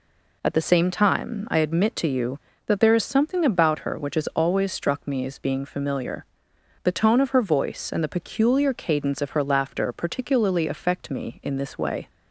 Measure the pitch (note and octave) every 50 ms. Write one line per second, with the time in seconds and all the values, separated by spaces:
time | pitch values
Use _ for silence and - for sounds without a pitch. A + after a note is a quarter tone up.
0 | _ _ _ _ _ _ _ _ - - - D#3+ - - F3+ E3+ E3+ F3+ - -
1 | G3 F#3+ C#3+ C#3 - - - - - - - D#3+ D#3 D3+ D#3+ E3+ F#3+ A3 _ -
2 | - D3 C3 B2+ A#2+ B2 C#3 - _ _ _ _ _ - G#3 F#3+ - A3 A3+ A3+
3 | - - - C4+ D4 - - F4+ E4+ C4 F#3 E3+ E3 D#3 D#3 - - - - -
4 | D3 C#3+ - D#3+ D3+ - _ - E3 E3+ F#3 G3 G3 F#3+ - - - - C#3+ -
5 | _ - C#3 C3 B2+ C3 C#3 - - C#3 C3+ C3+ C#3 - - C#3+ C#3 C#3+ C#3+ C3+
6 | B2 - - - - _ _ _ _ _ _ _ _ _ _ _ _ F3+ F3+ -
7 | - A3 A#3 B3+ C#4 B3 - C4 A3 E3+ D#3 C#3 - - - - - - - E3
8 | D#3+ - - F3+ _ - - - A3 A#3 B3+ C#4 C#4+ C#4 B3 - - - D#3 D3
9 | C#3+ C#3 C#3 - C#3+ - - D3+ C#3 C#3+ C#3 C3+ C3+ - - - A2+ G#2 - -
10 | - E3+ - - B3 - C#4 B3 G#3+ F#3+ F3+ F3 D#3+ - D#3 - - - F3+ _
11 | - - C3+ B2 - A2+ - - - D3 C#3 C3+ C#3 - - - D#3 - - A2
12 | - _ _ _ _ _